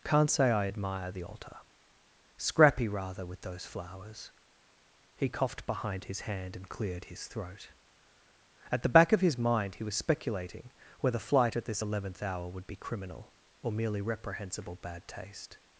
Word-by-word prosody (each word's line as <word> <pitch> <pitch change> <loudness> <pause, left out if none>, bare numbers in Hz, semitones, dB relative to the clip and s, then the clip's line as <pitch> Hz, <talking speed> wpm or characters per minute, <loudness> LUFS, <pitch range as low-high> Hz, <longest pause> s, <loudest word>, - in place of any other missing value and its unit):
"Can't 150 0 +5
say 135 -5 +6
I 105 -4 +3
admire 95 -2 -4
the 90 -2 -7
altar. - - -14 0.8
Scrappy 140 -7 +7
rather 95 -2 -5
with 90 +1 -11
those 90 -2 -8
flowers." 95 +4 -11 0.8
He - - 0
coughed - - -3
behind 95 -3 -4
his 95 - -5
hand 95 -3 -6
and 95 +1 -12
cleared 95 -5 -5
his - - -9
throat. 90 +4 -10 1.0
At - - -1
the 125 - +1
back 165 +4 +11
of 215 - +6
his 170 -8 +5
mind 115 -6 +1
he 110 - -6
was 105 -1 -3
speculating 115 - -2 0.3
whether 125 -3 +2
flight 120 -1 +3
at 120 - -1
this 110 -2 -3
eleventh 105 -3 -4
hour 90 -3 -4
would 95 +1 -11
be 105 - -9
criminal 95 -2 -9 0.3
or 120 - -2
merely 105 -2 -1
reprehensible 105 -5 -5
bad 85 -1 -11
taste. 100 +1 -12
100 Hz, 165 wpm, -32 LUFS, 95-115 Hz, 1.0 s, back